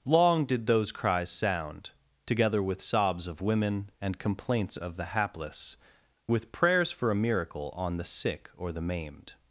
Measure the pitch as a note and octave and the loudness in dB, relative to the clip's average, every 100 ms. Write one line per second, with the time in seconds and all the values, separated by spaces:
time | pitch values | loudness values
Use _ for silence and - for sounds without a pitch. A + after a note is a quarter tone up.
0 | C3 D#3+ F3 E3 C3 B2 A2+ A2+ G#2 - | 6 6 6 4 2 0 4 2 2 -2
1 | G#2+ F2+ F2 - G#2+ F2 D#2 D#2+ - _ | 0 0 -2 -2 0 0 -4 -10 -16 _
2 | _ _ - A#2 A2 G#2 F#2+ F#2 - A2+ | _ _ -4 2 2 2 0 -2 0 2
3 | G2+ F2 F2 D#2 G2 A2 G#2 G2+ G2+ _ | 2 0 -8 -4 0 2 2 -2 -6 _
4 | G2 F#2+ G#2+ G2+ - A#2+ F#2+ - F2 E2+ | -6 -2 -2 -2 -2 -2 -2 -4 -6 -6
5 | E2 A2 G#2 E2 D2+ - - - - _ | -4 -2 -2 -4 -8 -8 -10 -10 -18 _
6 | _ _ - A#2 - - E3+ F3+ F3 - | _ _ 0 0 -2 2 4 4 0 0
7 | A#2+ G#2 A#2 G#2 E2 D2+ C#2+ - F2+ F2 | 0 2 2 0 -2 -6 -8 -4 -4 -2
8 | E2+ - A2+ D#2 - - F2 E2 E2+ F2+ | -4 -2 -2 -4 -12 -8 -6 -4 -4 -4
9 | D2+ D2 - - _ | -6 -12 -20 -20 _